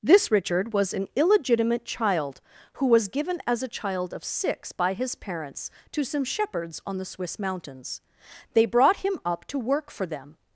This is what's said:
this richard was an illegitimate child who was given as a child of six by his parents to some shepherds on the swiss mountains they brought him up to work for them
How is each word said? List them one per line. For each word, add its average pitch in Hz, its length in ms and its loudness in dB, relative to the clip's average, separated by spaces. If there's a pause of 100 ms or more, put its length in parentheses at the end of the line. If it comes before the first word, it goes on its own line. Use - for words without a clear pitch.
this 320 280 6
richard 202 420 0
was 202 200 0
an 196 220 -2
illegitimate 247 720 2
child 170 560 -2 (320)
who 277 140 -2
was 226 200 6
given 302 380 -2
as 233 160 0
a 254 60 -4
child 185 460 -4
of - 100 -10
six - 480 -6
by 180 220 0
his 240 200 -4
parents 160 560 -8 (220)
to 294 120 -2
some 277 200 -2
shepherds 180 640 -4
on 196 100 -4
the 185 80 -4
swiss - 320 -8
mountains 175 640 -8 (520)
they 226 120 6
brought 247 320 4
him 392 260 -2
up 175 240 -2
to 285 120 -4
work 269 320 -2
for - 160 -4
them 147 300 -10 (180)